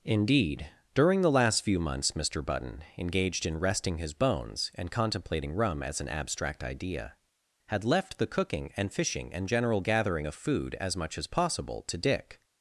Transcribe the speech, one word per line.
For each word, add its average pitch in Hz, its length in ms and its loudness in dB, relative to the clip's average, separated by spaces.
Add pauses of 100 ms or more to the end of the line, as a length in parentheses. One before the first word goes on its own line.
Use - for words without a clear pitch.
Indeed, 107 640 2 (260)
during 185 260 6
the 170 100 6
last 123 300 4
few 95 180 4
months 69 360 0
Mister 76 260 -2
Button, 65 420 -4 (140)
engaged 90 480 0
in 80 140 0
resting 95 400 0
his 78 160 -6
bones, 76 580 0
and 90 160 -6
contemplating 80 640 -2
rum 87 300 0
as 69 180 -4
an 71 80 -6
abstract - 540 -4
idea, 67 540 -6 (500)
had 104 180 -2
left 170 320 0
the 110 100 0
cooking 80 480 -2
and 101 160 0
fishing 67 400 -4
and 95 160 -4
general 117 320 2
gathering 95 480 2
of 73 100 -4
food 85 400 -2
as 92 200 -2
much 82 220 -4
as 78 80 -6
possible 69 600 -2
to - 100 -6
Dick. - 420 -2 (220)